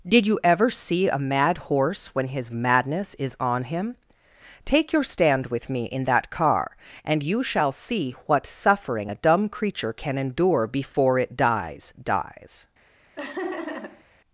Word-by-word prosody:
Did 235 Hz, +2 st, +6 dB
you 210 Hz, -1 st, +2 dB
ever 190 Hz, +8 st, +5 dB
see 185 Hz, -2 st, +2 dB
a 135 Hz, -, -1 dB
mad 140 Hz, +5 st, +1 dB
horse 145 Hz, +6 st, -1 dB
when 130 Hz, 0 st, -1 dB
his 130 Hz, -3 st, -5 dB
madness 125 Hz, +10 st, +1 dB
is 135 Hz, -2 st, -5 dB
on 125 Hz, 0 st, -1 dB
him? 190 Hz, -, -5 dB, 0.7 s
Take 310 Hz, +3 st, +2 dB
your 310 Hz, -2 st, +3 dB
stand 145 Hz, -, +2 dB
with 120 Hz, +1 st, -6 dB
me 125 Hz, -3 st, -3 dB
in 130 Hz, +3 st, -5 dB
that 130 Hz, -1 st, +2 dB
car, -, -, +1 dB, 0.3 s
and 155 Hz, 0 st, 0 dB
you 200 Hz, -, -1 dB
shall 145 Hz, -, +1 dB
see 145 Hz, -, -1 dB
what 145 Hz, -3 st, +2 dB
suffering 130 Hz, -, +2 dB
a 100 Hz, -, -7 dB
dumb 170 Hz, -, +3 dB
creature 195 Hz, -, -4 dB
can 135 Hz, +3 st, -6 dB
endure 135 Hz, -2 st, +1 dB
before 135 Hz, 0 st, +1 dB
it 125 Hz, -1 st, -2 dB
dies 140 Hz, -, -1 dB
dies. -, -, -5 dB
140 Hz, 150 wpm, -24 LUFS, 130-185 Hz, 0.7 s, Did